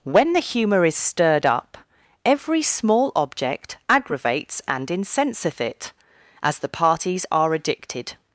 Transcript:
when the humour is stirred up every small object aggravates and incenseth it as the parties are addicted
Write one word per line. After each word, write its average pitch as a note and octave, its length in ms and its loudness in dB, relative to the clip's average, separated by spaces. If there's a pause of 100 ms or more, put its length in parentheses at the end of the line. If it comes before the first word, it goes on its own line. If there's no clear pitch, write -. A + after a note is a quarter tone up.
when A3 300 4
the F4 60 4
humour G#3 440 2
is D#3+ 120 2
stirred D#3 500 0
up - 320 0 (480)
every D4+ 360 2
small A#3 560 0
object - 600 -4 (120)
aggravates D3 760 -2
and C3+ 220 -4
incenseth G3 760 -2
it - 320 -6 (520)
as D3+ 160 0
the C#3 80 -6
parties E3+ 640 0
are D#3+ 220 2
addicted - 640 -6 (180)